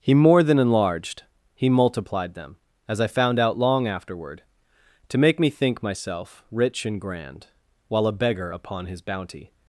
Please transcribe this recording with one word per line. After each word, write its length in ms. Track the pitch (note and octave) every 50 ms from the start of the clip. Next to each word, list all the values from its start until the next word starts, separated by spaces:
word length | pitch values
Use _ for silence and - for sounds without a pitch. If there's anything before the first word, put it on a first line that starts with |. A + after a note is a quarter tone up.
| _
He 120 | - C#3
more 260 | C#3+ D3+ D#3+ E3+ F3
than 160 | E3 D3+ D3+
enlarged, 640 | C#3 B2+ A#2+ A#2 A2 G#2 F#2 E2+ E2 F2 - - - _ _ _ _ _ _ _
he 160 | _ B2+ C3
multiplied 640 | B2+ B2+ B2 A#2+ - A#2 G2 - - F#2+ F2+ F2+ F2
them, 220 | F2 D#2 C#2 - _ _ _ _ _ _ -
as 100 | A2 G#2
I 60 | A2+
found 320 | G#2+ - C3 B2 B2 A#2+
out 220 | A#2 A#2 A2+ - A#2
long 280 | B2 B2+ C3 C3+ B2
afterward, 540 | A2 F#2+ F2+ - - F#2 F2 D#2+ C#2+ C#2+ - _ _ _ _ _ _ _ _ _ _ _ _ _ _
to 100 | - C3
make 200 | C#3+ D#3+ D#3 -
me 120 | E3 C#3+
think 320 | - - C#3 B2+ A#2 - -
myself 600 | G#2 F#2+ - - F#2+ F2+ E2+ F#2+ - - - _ _
rich 380 | A2 A2+ A#2+ B2 - - -
and 120 | A2+ G#2+ G2
grand, 480 | F#2+ F#2+ F2+ E2+ D2+ C2+ C#2 F2 - _ _ _ _ _ _ _ _
while 200 | _ A2 A2 G#2+
a 40 | A2
beggar 400 | G#2 G2 A#2+ A#2+ A2+ F#2 F2+ F2
upon 360 | E2+ F2 - - G2+ F2+ F2+
his 160 | F2 F2+ E2+
bounty. 500 | _ - G2 F#2+ F#2 F2+ - D2 - _ _ _ _